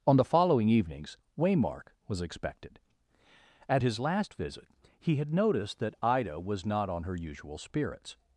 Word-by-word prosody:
On 140 -1 +9
the 130 - +7
following 160 -8 +5
evenings 80 -10 +1 0.2
Waymark 180 +4 +1
was 95 -4 -4
expected. 85 - -9 0.9
At 135 -1 +4
his 120 -3 +1
last 185 +9 -1
visit - - -8 0.3
he 165 -4 +1
had 150 +2 -3
noticed 200 - +2
that 110 -1 -3
Ida 120 -4 +1
was 100 +2 -5
not 105 -1 0
on 85 -2 -5
her 90 0 -5
usual 80 -4 -10
spirits. - - -6
115 Hz, 160 wpm, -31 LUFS, 95-150 Hz, 0.9 s, On